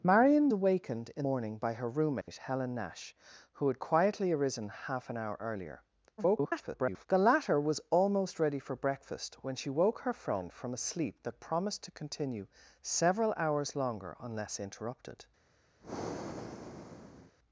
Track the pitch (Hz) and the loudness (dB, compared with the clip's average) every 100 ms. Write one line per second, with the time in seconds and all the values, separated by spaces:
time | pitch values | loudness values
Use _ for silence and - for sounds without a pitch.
0 | 180 202 262 302 294 208 190 185 - 113 | 6 8 8 8 6 4 4 4 0 -6
1 | 117 - 139 135 110 110 117 113 123 135 | -4 -2 0 0 -2 -2 -2 -2 -2 0
2 | 156 123 - - - 131 127 123 90 - | 0 0 -6 -12 -4 -2 -2 -4 -6 -8
3 | - _ - - - - 143 127 - 160 | -16 _ -20 -20 -20 -2 0 0 2 4
4 | 196 - 190 151 139 123 104 - - 131 | 4 2 0 2 2 0 -8 -8 -6 -6
5 | - 117 110 104 110 104 82 67 _ _ | -4 -6 -4 -4 -4 -4 -8 -12 _ _
6 | _ - 180 220 147 330 - - 127 92 | _ 0 2 2 0 -2 -6 -2 -2 -2
7 | - 190 208 294 - 147 147 147 - 170 | 0 4 6 4 4 2 2 -2 2 4
8 | 196 196 190 - 156 143 - 127 139 139 | 4 2 -2 0 0 0 -6 -2 -2 -2
9 | - - - - 135 127 143 135 196 233 | -8 -10 -10 -8 -8 -6 -4 2 2 2
10 | 254 233 - 101 90 - 123 123 - 175 | -4 -4 -2 -2 -2 -8 -8 -6 -6 -2
11 | 131 - 120 - - 165 202 - - - | -4 -4 -12 -12 -4 -2 -2 -8 -12 -12
12 | 151 - 139 113 98 - - _ - - | -10 -6 -4 -4 -8 -16 -20 _ -6 2
13 | 170 196 220 - 160 147 143 143 131 107 | 2 4 0 0 0 0 -2 -2 -2 -2
14 | 92 - 120 110 104 - 98 - 110 131 | -8 -10 -8 -6 -6 -6 -8 -6 -8 -8
15 | - - - _ _ _ _ _ - - | -14 -16 -20 _ _ _ _ _ -12 -8
16 | - - - - - - - - - - | -8 -8 -10 -10 -12 -14 -14 -16 -16 -18
17 | - - - _ _ | -20 -20 -20 _ _